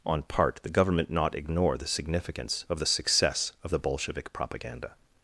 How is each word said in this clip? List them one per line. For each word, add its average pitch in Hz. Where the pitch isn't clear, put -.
On 78
part -
the 107
Government 90
not 80
ignore 78
the -
significance -
of 82
the -
success -
of 90
the 80
Bolshevik -
propaganda. 120